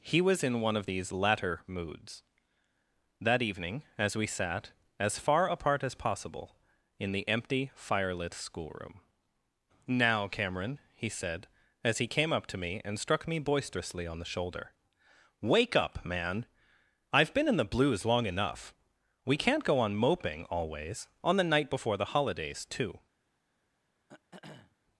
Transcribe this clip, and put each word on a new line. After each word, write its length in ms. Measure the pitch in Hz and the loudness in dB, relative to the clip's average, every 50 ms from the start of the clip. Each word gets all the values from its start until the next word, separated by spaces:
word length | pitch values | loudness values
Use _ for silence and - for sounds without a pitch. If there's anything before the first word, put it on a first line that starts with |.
| _ | _
He 160 | - - 165 | 2 2 4
was 240 | 180 190 190 175 - | 6 4 4 4 2
in 180 | 131 120 117 | 0 2 2
one 140 | 110 110 107 | 2 2 2
of 120 | 107 98 | 2 0
these 260 | - 92 92 90 - | -2 -4 -4 -4 -4
latter 500 | 98 92 98 104 107 - - 90 85 - - | -2 2 4 4 4 4 2 -2 -2 -4 -8
moods 560 | - 92 90 85 80 78 78 - - - - _ _ _ _ _ _ _ _ _ _ _ _ _ _ _ _ _ _ _ _ | -8 -6 -6 -6 -6 -10 -12 -16 -18 -18 -20 _ _ _ _ _ _ _ _ _ _ _ _ _ _ _ _ _ _ _ _
that 220 | 104 113 120 123 123 | 2 2 4 4 2
evening, 400 | 107 95 98 85 85 101 147 - _ _ | 0 -2 -4 -6 -6 -6 -8 -10 _ _
as 180 | - 104 101 - | 0 0 0 2
we 120 | 110 107 | 0 -2
sat, 440 | 104 - - 98 87 87 95 - - _ _ _ _ _ | -2 -2 -4 -2 -2 -2 -4 -6 -10 _ _ _ _ _
as 220 | _ 98 104 - - | _ -2 -2 -2 0
far 300 | - - 147 160 185 175 | 2 4 4 4 4 2
apart 340 | 170 - - 143 143 139 - | -2 0 2 0 2 2 0
as 100 | 127 - | -6 -6
possible, 640 | - - 117 98 - - 82 - 69 - - _ _ _ _ _ _ _ _ _ _ | -2 -2 -2 -2 -2 -6 -10 -10 -10 -12 -12 _ _ _ _ _ _ _ _ _ _
in 100 | 101 98 | -4 -2
the 160 | 98 98 101 | -2 -2 0
empty, 420 | - 107 120 120 _ 135 131 135 131 _ | 0 -2 -2 0 _ -2 -2 -2 -4 _
firelit 580 | - - - 107 98 95 92 90 87 87 85 - | -16 -4 -2 0 0 2 0 -2 -2 -4 -6 -6
schoolroom. 680 | - - - - 87 80 73 - - - - - - _ _ _ _ _ _ _ _ _ _ _ _ _ _ _ _ _ - | -10 -12 -10 -8 -8 -8 -8 -10 -12 -14 -14 -16 -20 _ _ _ _ _ _ _ _ _ _ _ _ _ _ _ _ _ -2
'Now, 400 | 127 123 120 117 113 107 101 95 | 2 4 4 4 4 2 0 -2
Cameron,' 500 | - - 104 92 92 92 92 113 143 - _ _ _ | -2 -2 -2 -2 0 -2 -4 -4 -6 -10 _ _ _
he 160 | _ - 110 | _ -6 -6
said, 400 | - - - 87 82 90 110 _ _ _ _ _ _ _ - | -4 -4 -4 -4 -4 -6 -8 _ _ _ _ _ _ _ 0
as 140 | 120 110 | 0 2
he 100 | - 123 | 2 -2
came 240 | 110 - 151 151 160 | 0 2 2 2 4
up 160 | 151 110 - | 2 -2 -2
to 100 | - - | -4 -6
me 240 | 95 90 85 90 110 - | -6 -4 -4 -6 -6 -6
and 120 | 101 104 | -6 -6
struck 300 | 107 - - 156 151 - | -6 0 -2 -2 -2 0
me 120 | 165 165 160 | -4 -4 -2
boisterously 680 | 139 143 143 143 135 - - 92 - - - 87 85 | 0 0 0 0 -2 -2 -6 -6 -6 -6 -8 -6 -6
on 120 | 82 82 85 | -6 -6 -8
the 120 | 85 - | -8 -6
shoulder, 400 | - 92 90 90 82 - - - _ _ _ _ _ _ _ _ _ _ _ _ _ _ | -4 -4 -4 -4 -6 -8 -12 -12 _ _ _ _ _ _ _ _ _ _ _ _ _ _
'wake 340 | - 110 156 - 247 - - | 0 4 4 4 4 4 4
up, 300 | 151 87 76 - - - | 2 2 2 -4 -8 -6
man! 400 | 85 90 90 85 87 92 107 120 _ _ _ _ _ _ _ _ _ _ _ _ _ - | -4 -2 -2 0 0 -2 -2 -4 _ _ _ _ _ _ _ _ _ _ _ _ _ 4
I've 200 | 135 156 - - | 4 4 4 2
been 160 | 269 311 320 | 2 2 4
in 80 | 240 | 2
the 80 | 156 113 | 2 0
blues 400 | 95 - 117 135 147 117 92 - | 0 2 4 4 4 4 2 2
long 200 | 113 120 120 117 | 2 2 2 2
enough. 480 | 101 87 95 104 78 62 - - - _ _ _ _ _ _ _ _ _ _ _ | 0 -2 -2 -2 -2 -4 -8 -14 -18 _ _ _ _ _ _ _ _ _ _ _
We 100 | 127 139 | 0 0
can't 300 | 151 - - 285 311 - | 2 4 2 2 2 2
go 140 | - 151 127 | 2 4 4
on 180 | 117 104 101 | 4 2 2
moping 480 | 104 117 139 175 - - 92 78 78 - | 2 4 2 2 2 -2 -6 -4 -6 -8
always, 640 | - 85 85 82 78 78 76 76 80 104 - - _ _ _ | -4 -4 -4 -4 -4 -6 -8 -8 -8 -8 -10 -12 _ _ _
on 140 | - 165 185 | 0 2 2
the 160 | 196 180 170 | 2 4 4
night 180 | 151 151 151 131 | 4 2 2 0
before 280 | 143 127 - 117 101 | -4 -2 0 0 0
the 160 | 95 101 - - | 0 0 2 2
holidays, 520 | 147 143 117 85 85 80 71 73 - - | 2 2 2 -2 -4 -6 -6 -8 -10 -12
too! 360 | _ - - 127 90 - - _ _ _ _ _ _ _ _ _ _ _ _ _ _ _ _ _ _ _ _ _ _ - - _ _ - - - 147 156 123 104 _ _ _ _ _ _ | _ -4 -4 -4 -4 -4 -12 _ _ _ _ _ _ _ _ _ _ _ _ _ _ _ _ _ _ _ _ _ _ -20 -20 _ _ -20 -18 -16 -16 -16 -18 -20 _ _ _ _ _ _